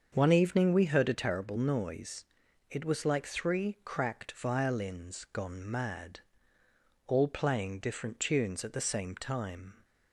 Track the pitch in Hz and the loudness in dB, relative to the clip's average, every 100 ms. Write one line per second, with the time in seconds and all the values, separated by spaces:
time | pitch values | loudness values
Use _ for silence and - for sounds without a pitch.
0 | _ - 143 170 180 185 185 180 180 143 | _ 2 6 6 6 4 6 6 6 4
1 | 127 123 120 90 104 107 135 135 90 85 | 4 2 0 -2 -2 -2 0 0 -2 -6
2 | 95 - - _ _ _ _ - 160 151 | -12 -14 -18 _ _ _ _ -6 -2 0
3 | 151 143 - - 170 180 202 202 - - | 0 0 -2 -4 -2 0 -2 -6 -6 -2
4 | 123 107 - - 127 127 135 120 98 90 | -2 -2 -14 -6 -2 0 0 0 -4 -8
5 | 87 - - - 92 92 98 120 120 85 | -12 -14 -10 -8 -6 -8 -6 -4 -4 -6
6 | 85 87 _ _ _ _ _ _ _ _ | -12 -18 _ _ _ _ _ _ _ _
7 | - 131 143 - 147 123 95 95 120 - | -2 2 2 2 0 0 -2 -4 -6 -4
8 | 113 113 - 147 107 90 110 131 - 113 | -8 -6 0 2 2 -4 -6 -6 -4 -4
9 | 92 92 - 131 101 87 92 - _ _ | -4 -8 -6 -4 -4 -8 -14 -18 _ _
10 | _ | _